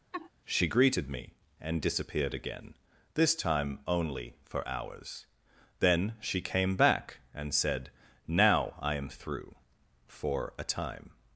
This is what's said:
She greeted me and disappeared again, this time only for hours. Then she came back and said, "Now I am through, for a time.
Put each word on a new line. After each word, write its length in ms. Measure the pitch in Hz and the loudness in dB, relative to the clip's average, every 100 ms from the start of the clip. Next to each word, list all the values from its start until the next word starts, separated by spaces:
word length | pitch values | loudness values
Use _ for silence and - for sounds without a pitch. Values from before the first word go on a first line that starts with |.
| _ - - _ - | _ -14 -14 _ -4
She 220 | - 85 | 0 4
greeted 420 | 113 131 - 69 | 6 6 4 -2
me 280 | 65 - _ _ _ | -6 -8 _ _ _
and 240 | 82 80 | -2 0
disappeared 500 | 80 - 78 76 69 | 0 0 -2 -2 0
again, 400 | - 67 50 50 - _ _ _ | -2 -8 -10 -14 -20 _ _ _
this 220 | - 160 - | 0 2 2
time 440 | 87 76 71 69 - | 0 2 0 -4 0
only 460 | 87 80 65 60 - | 0 0 -2 -8 -14
for 240 | - 69 - | -8 -6 -4
hours. 580 | 64 55 50 - - - _ _ _ _ _ | -6 -6 -10 -14 -16 -18 _ _ _ _ _
Then 360 | 92 85 101 113 | 4 6 2 -4
she 220 | - 92 | -4 -4
came 340 | - 95 95 | 0 0 2
back 440 | 92 139 - - - _ | 4 4 4 -4 -18 _
and 220 | 73 73 | -8 -4
said, 380 | - 76 67 65 _ - _ - | 0 0 -2 -6 _ -20 _ -2
"Now 460 | 85 104 80 58 - | 4 6 4 0 -4
I 160 | 73 | -4
am 140 | 73 67 | -2 -6
through, 460 | - - 69 50 - _ _ _ _ _ | -10 -6 -6 -8 -18 _ _ _ _ _
for 460 | - 73 69 60 - | -6 -2 -2 -4 -8
a 60 | |
time. 480 | 76 - 73 50 - - _ | -6 -4 -4 -8 -16 -20 _